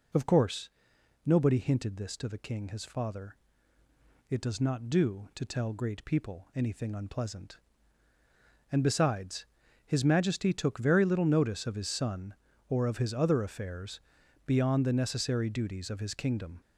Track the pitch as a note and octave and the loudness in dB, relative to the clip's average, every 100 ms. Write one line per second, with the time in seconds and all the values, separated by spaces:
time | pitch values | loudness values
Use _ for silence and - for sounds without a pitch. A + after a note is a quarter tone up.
0 | _ D3+ - F3 G#2+ - - _ _ _ | _ 0 6 4 4 -2 -12 _ _ _
1 | _ _ C#3 E3+ C#3+ B2+ A#2+ C3 A2 G2 | _ _ 4 6 6 4 2 0 0 -6
2 | G2 - A#2 G#2 - A2+ G2+ G#2+ - C3+ | -10 -8 -8 -8 -8 -6 -6 -8 -8 -6
3 | A2+ G2 G2 - _ _ _ _ _ _ | -4 -6 -12 -16 _ _ _ _ _ _
4 | _ _ _ B2 B2 A2 C3+ B2 A#2 E3+ | _ _ _ -4 -2 0 0 0 0 2
5 | C#3 G2 G#2 - A#2+ B2+ A2+ G#2+ A#2 G#2 | 2 0 -12 -10 -6 -4 -4 -2 -4 -6
6 | - D#3 A#2+ F2 - C3+ A#2+ G2 A2+ G#2 | -2 -2 -2 -14 -8 -2 -2 -2 -6 -6
7 | G2+ - A2+ F#2+ G2 - _ _ _ _ | -6 -4 -6 -8 -16 -20 _ _ _ _
8 | _ _ _ _ _ _ _ C#3 C3+ - | _ _ _ _ _ _ _ 2 2 2
9 | D#3 G2+ F#2 - - _ _ _ _ D3 | 0 0 -8 -12 -14 _ _ _ _ 2
10 | C#3 E3 F#3 - F#3+ E3+ C#3+ - B2+ F3+ | 4 4 2 0 0 0 -2 0 2 4
11 | F#3+ F3+ E3 D3+ A#2 G2 - G#2 G2 - | 4 2 4 4 2 -2 -6 -6 -6 -4
12 | B2 F#2+ F#2+ - _ _ _ B2+ A#2+ A2+ | -4 -4 -10 -16 _ _ _ 0 0 0
13 | A#2 A2+ D#3+ C#3+ G2+ - F#2+ F2+ G2 - | -2 0 2 2 2 -6 -8 -8 -10 -14
14 | _ _ _ _ - C3 C3 C3+ B2+ B2+ | _ _ _ _ 0 2 4 2 2 2
15 | B2+ A#2+ - B2 A2+ A2 G#2+ F#2+ F2+ G#2 | 0 -4 -2 -2 -2 -2 -4 -6 -8 -8
16 | G#2 - C3+ A#2 F2+ F2+ _ | -6 -4 -2 -2 -4 -14 _